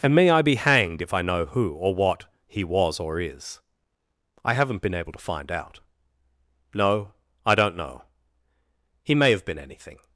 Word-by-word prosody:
And 140 +1 +4
may 175 0 +7
I 160 -1 +6
be 150 -3 +3
hanged 110 - +3
if 90 0 -8
I 95 - +1
know 90 -1 -2
who 120 0 -2
or 95 +2 -2
what 95 -1 0 0.2
he 100 - -5
was 85 -3 0
or 80 +1 -5
is. 85 - -9 0.8
I 115 - +1
haven't 125 -6 -1
been 100 -4 -3
able 85 -2 -7
to - - -19
find - - -8
out. - - -8 0.9
No, 100 0 0 0.4
I 105 - +5
don't 105 -4 +3
know. 65 -7 -10 1.0
He - - +1
may 145 -2 +5
have 95 -3 +2
been - - -7
anything. - - -19
100 Hz, 185 wpm, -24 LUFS, 85-125 Hz, 1.0 s, may